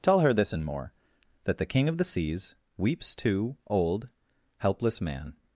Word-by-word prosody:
TELL 190 0 +6
HER 145 -5 +6
THIS 105 -3 +4
AND 80 -1 -3
MORE, 70 -3 -7 0.5
THAT - - -1
THE - - 0
KING 135 +2 +3
OF 165 +2 0
THE - - +5
SEAS" 90 - 0 0.2
WEEPS - - 0
TOO, 110 +7 0
OLD, 100 +4 0 0.5
HELPLESS 110 +4 +1
MAN. 75 -4 -6
100 Hz, 175 wpm, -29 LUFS, 85-130 Hz, 0.5 s, TELL